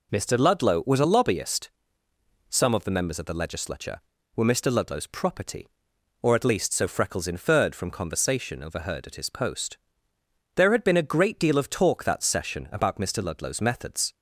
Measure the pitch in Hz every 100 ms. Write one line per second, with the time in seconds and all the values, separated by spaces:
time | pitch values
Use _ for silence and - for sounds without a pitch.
0 | _ 104 - 123 156 190 113 85 104 131
1 | 151 226 240 85 64 - - _ _ _
2 | _ _ _ _ _ - 127 113 - 95
3 | 87 80 80 82 82 80 - 73 - -
4 | _ _ _ - 117 120 143 117 92 76
5 | - - 185 - - - - _ _ _
6 | _ _ 120 117 127 101 - - 95 -
7 | 101 98 87 87 - 156 92 - 87 -
8 | 87 - - 131 - 65 73 82 80 73
9 | 65 - - - 113 64 - - _ _
10 | _ _ _ _ _ - 190 233 202 175
11 | 151 151 202 - 160 143 135 - 175 123
12 | - - - 87 - - 67 - 101 -
13 | 95 - 92 73 67 - 110 120 - -
14 | - _